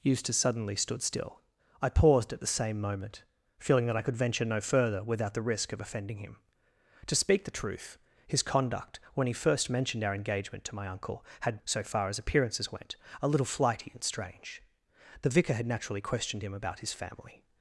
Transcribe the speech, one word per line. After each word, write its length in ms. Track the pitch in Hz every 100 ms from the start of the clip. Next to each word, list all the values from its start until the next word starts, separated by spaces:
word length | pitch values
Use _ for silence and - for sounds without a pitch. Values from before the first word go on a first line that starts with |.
Eustace 340 | 139 131 - 120
suddenly 380 | 127 117 104
stood 280 | 101 - 123
still. 380 | - - - - _ _ _ _
I 100 | 131
paused 440 | - 160 135 110
at 60 | -
the 80 | 113
same 340 | - 110 107
moment, 420 | 101 101 98 - _ _ _ _
feeling 260 | - 131
that 120 | 117 110
I 40 |
could 160 | 113 117
venture 280 | 120 -
no 140 | 113 110
further 440 | - 135 120 98
without 320 | 110 110 104
the 80 | 120
risk 300 | 113 107 -
of 80 | 110
offending 360 | 104 110 101 104
him. 200 | 101 - _ _ _ _ _ -
To 100 | -
speak 300 | - - 196
the 60 | -
truth, 480 | - 101 87 - - _ _
his 160 | - 135
conduct, 580 | - 139 127 - - - -
when 140 | - 127
he 60 |
first 360 | 117 160 143 -
mentioned 340 | 123 127 113
our 120 | 104
engagement 480 | 98 104 101 101 -
to 100 | -
my 120 | 104 98
uncle, 360 | 92 - 98 - -
had 180 | 120 107
(so 180 | - -
far 260 | - 110 98
as 100 | 101
appearances 520 | - 147 120 - 104
went) 240 | - - - - -
a 40 | 139
little 200 | 147 127
flighty 420 | - 131 117 -
and 80 | 123
strange. 600 | - - 90 - - - - _ _ _ - -
The 100 | 139
vicar 220 | 120 -
had 120 | 113 120
naturally 360 | 117 - 101
questioned 400 | - 120 - 107
him 140 | 101
about 260 | 98 92 -
his 120 | -
family. 520 | - 90 - - - _ _